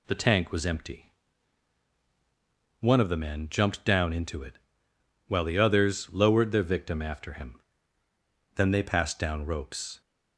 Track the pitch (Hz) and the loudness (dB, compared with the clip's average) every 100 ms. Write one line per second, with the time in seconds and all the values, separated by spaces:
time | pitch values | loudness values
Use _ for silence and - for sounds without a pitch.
0 | - 101 123 101 85 85 87 78 - - | -6 0 2 2 0 -4 -4 -4 -8 -18
1 | _ _ _ _ _ _ _ _ _ _ | _ _ _ _ _ _ _ _ _ _
2 | _ _ _ _ _ _ _ _ 113 131 | _ _ _ _ _ _ _ _ 4 4
3 | 98 85 76 76 78 - 101 - - 95 | 4 0 -4 -6 -6 0 0 0 0 2
4 | 87 82 85 92 - - _ _ _ _ | 2 -2 -6 -10 -14 -18 _ _ _ _
5 | _ _ _ 92 82 87 110 101 101 95 | _ _ _ -4 -2 2 4 4 2 -2
6 | - 92 107 110 110 107 85 90 - 80 | -8 2 4 4 2 0 0 -2 -2 -6
7 | 78 73 - 73 67 - _ _ _ _ | -6 -8 -12 -12 -14 -14 _ _ _ _
8 | _ _ _ _ _ - 98 101 101 90 | _ _ _ _ _ 0 2 2 0 0
9 | 82 - 80 78 76 78 69 - - - | -2 -4 -4 -4 -6 -6 -8 -14 -14 -16
10 | _ _ _ | _ _ _